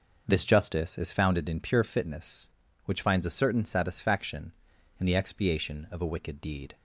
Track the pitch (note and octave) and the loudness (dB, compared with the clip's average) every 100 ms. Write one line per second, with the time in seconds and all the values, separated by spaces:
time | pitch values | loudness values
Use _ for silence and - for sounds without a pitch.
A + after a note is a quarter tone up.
0 | _ _ - F#2+ - G#2 - D#2+ E2 - | _ _ 2 2 6 6 6 0 -2 -2
1 | F2+ - F#2+ F2 D#2 E2 - B2 G#2+ A#2+ | -2 2 2 2 0 -4 2 2 4 -2
2 | D#2+ D2 - - - _ _ _ - F#2+ | -4 -6 -6 -8 -10 _ _ _ -6 -2
3 | G#2+ F#2 E2+ - C3+ A#2 G#2+ F#2 F2 - | 2 2 2 2 2 2 0 0 0 -2
4 | - G2+ - D2 D#2+ - _ _ _ _ | 0 -2 -4 -10 -12 -18 _ _ _ _
5 | F#2 F2+ - - F#2+ D#2+ - D2 D#2 E2+ | 0 2 0 -2 0 0 -4 -8 -10 -6
6 | F2 D#2+ - D2 D#2+ C#2+ C2+ - | -4 -4 -8 -10 -8 -8 -10 -16